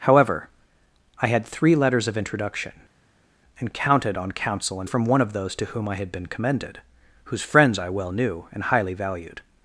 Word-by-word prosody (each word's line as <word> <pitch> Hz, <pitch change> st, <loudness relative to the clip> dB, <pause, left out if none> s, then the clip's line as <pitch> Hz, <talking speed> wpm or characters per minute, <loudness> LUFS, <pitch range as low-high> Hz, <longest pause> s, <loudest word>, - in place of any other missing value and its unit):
However, 135 Hz, -1 st, +5 dB, 0.7 s
I 125 Hz, -, +3 dB
had 115 Hz, -2 st, +1 dB
three 160 Hz, +7 st, +4 dB
letters 130 Hz, -6 st, +3 dB
of 115 Hz, -, -3 dB
introduction, 105 Hz, 0 st, -5 dB, 0.9 s
and -, -, -6 dB
counted 125 Hz, -8 st, +2 dB
on 90 Hz, +1 st, -5 dB
counsel 95 Hz, -1 st, -3 dB
and 95 Hz, -, -8 dB
from 120 Hz, +4 st, -1 dB
one 130 Hz, +3 st, +4 dB
of 105 Hz, -4 st, -2 dB
those 95 Hz, -3 st, -5 dB
to -, -, -4 dB
whom 110 Hz, -3 st, -6 dB
I 100 Hz, -, -3 dB
had 95 Hz, -1 st, -6 dB
been 90 Hz, -1 st, -9 dB
commended, -, -, -4 dB, 0.5 s
whose -, -, -5 dB
friends 145 Hz, -9 st, +6 dB
I 90 Hz, -1 st, -5 dB
well 95 Hz, -1 st, -5 dB
knew 100 Hz, -4 st, -3 dB
and 100 Hz, -1 st, -8 dB
highly 105 Hz, -8 st, +2 dB
valued. 95 Hz, -4 st, -7 dB
105 Hz, 185 wpm, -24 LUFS, 95-125 Hz, 0.9 s, friends